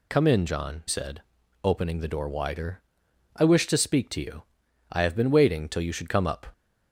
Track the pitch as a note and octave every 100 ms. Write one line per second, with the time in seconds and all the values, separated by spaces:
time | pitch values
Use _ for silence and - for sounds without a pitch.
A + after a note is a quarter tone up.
0 | _ C#3+ D#3 A2+ E2 D2 C#2+ D#2 - -
1 | C#2 C#2+ _ _ _ _ G2 F2+ E2+ E2
2 | D#2 D2+ D2 D2 D2 D2 E2+ F#2+ _ _
3 | _ _ _ - D#3+ E3 - D#3 - C#3+
4 | - - C#2 D#2 _ _ _ _ _ F2
5 | F2 E2 C3 D3 C#3+ D#2+ D#2 - E2+ -
6 | E2 G2+ F2 - - _ _ _ _